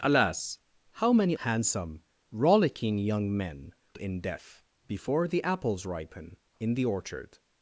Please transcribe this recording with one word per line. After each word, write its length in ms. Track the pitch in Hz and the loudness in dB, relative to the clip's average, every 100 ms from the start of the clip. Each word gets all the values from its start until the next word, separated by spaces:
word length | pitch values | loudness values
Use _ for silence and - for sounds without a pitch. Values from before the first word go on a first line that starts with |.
Alas! 540 | 143 143 98 85 - - _ _ _ | 6 6 4 0 -10 -12 _ _ _
how 200 | - 233 | 0 4
many 220 | 240 190 165 | 6 4 0
handsome, 560 | 120 113 110 101 85 80 _ _ _ | 0 0 0 -2 -6 -10 _ _ _
rollicking 680 | 110 147 214 170 - 113 104 | 0 4 6 4 0 -2 0
young 400 | 101 107 101 101 | 0 0 0 0
men 380 | 92 71 71 _ _ - | -2 -8 -16 _ _ -10
in 240 | 98 92 | -6 -4
death 420 | 92 80 - - _ _ _ | -6 -8 -12 -20 _ _ _
before 380 | 101 - 147 170 | -8 -2 -2 0
the 160 | 175 | -2
apples 440 | 175 185 123 95 92 | -2 -2 -2 -4 -4
ripen 500 | 82 80 98 80 95 _ _ | -6 -8 -12 -16 -18 _ _
in 140 | 110 | -2
the 120 | 123 | 0
orchard. 520 | 123 98 - 73 - _ _ _ | 0 -2 -6 -12 -12 _ _ _